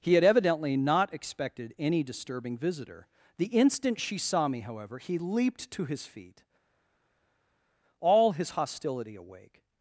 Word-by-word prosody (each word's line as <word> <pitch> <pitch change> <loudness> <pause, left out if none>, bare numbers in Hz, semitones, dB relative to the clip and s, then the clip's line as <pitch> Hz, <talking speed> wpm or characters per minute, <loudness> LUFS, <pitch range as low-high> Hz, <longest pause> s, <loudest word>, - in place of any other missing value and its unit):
He 175 +1 +5
had 170 - +6
evidently 170 - +5
not 150 +9 +3
expected 130 -5 -8
any 160 +2 +1
disturbing 125 -2 -8
visitor. 155 -3 -6 0.3
The 175 - 0
instant 245 +2 +3
she 205 - -3
saw 170 -3 +1
me, 130 -4 -4
however, 110 +2 -12
he 175 +6 -5
leaped 230 +9 -2
to 190 - -5
his 145 -1 -7
feet, 90 -4 -21 1.6
all 215 +6 +6
his 180 -4 -5
hostility 125 -6 -5
awake. 90 0 -22
155 Hz, 140 wpm, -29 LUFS, 125-185 Hz, 1.6 s, had